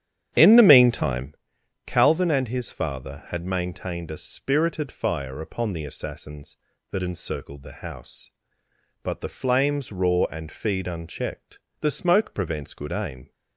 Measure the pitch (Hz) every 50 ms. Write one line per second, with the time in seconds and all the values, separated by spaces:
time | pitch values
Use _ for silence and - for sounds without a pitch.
0 | _ _ _ _ _ _ _ 113 147 196 226 240 226 180 143 127 123 123 - -
1 | - 71 62 62 65 76 _ _ _ _ _ _ _ _ _ _ _ - - 123
2 | 120 143 160 165 185 170 151 135 131 107 123 127 120 - - _ 85 76 67 65
3 | 67 69 69 71 - - - 85 87 92 95 90 90 90 87 - - 92 87 85
4 | 85 80 80 - - - - - _ - 135 147 165 - - - 151 - - -
5 | - 107 85 73 69 65 67 73 80 - - - 120 107 92 82 76 69 - -
6 | - 76 73 - - 78 76 73 73 - - _ _ _ _ _ _ _ - 95
7 | 92 90 87 - - - 78 71 - - 71 71 69 69 - - - 85 73 64
8 | 62 - - - - - _ _ _ _ _ _ _ _ _ _ _ _ _ _
9 | _ 92 87 _ - 120 - - - 127 123 131 139 143 143 143 135 - 104 90
10 | 92 90 90 90 90 - - 82 82 78 - - - 110 98 95 87 90 85 82
11 | 82 85 - - 127 110 - _ _ _ - _ _ _ _ _ - 147 - -
12 | - 170 175 208 214 - _ - 90 80 82 76 73 - - - 73 76 85 101
13 | 104 78 65 64 65 _ _ _ _ _ _